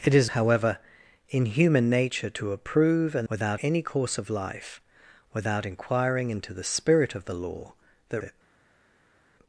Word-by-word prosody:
It 150 Hz, -, +4 dB
is 135 Hz, -5 st, +7 dB
however, 115 Hz, -2 st, +2 dB, 0.5 s
in 130 Hz, -2 st, +1 dB
human 130 Hz, +1 st, +4 dB
nature 125 Hz, -2 st, +1 dB
to 105 Hz, -2 st, -5 dB
approve 160 Hz, +8 st, +2 dB
and 115 Hz, -1 st, -2 dB
without 105 Hz, -1 st, -2 dB
any 160 Hz, +3 st, +1 dB
course 135 Hz, -6 st, -2 dB
of 110 Hz, -3 st, -7 dB
life 100 Hz, -3 st, -7 dB, 0.5 s
without 105 Hz, -1 st, -2 dB
inquiring 125 Hz, +5 st, -1 dB
into 105 Hz, -4 st, -7 dB
the 90 Hz, 0 st, -10 dB
spirit 155 Hz, +2 st, +3 dB
of 95 Hz, -, -10 dB
the -, -, -7 dB
law 90 Hz, 0 st, -9 dB, 0.4 s
that -, -, -4 dB
it. -, -, -13 dB
120 Hz, 150 wpm, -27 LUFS, 105-140 Hz, 0.5 s, is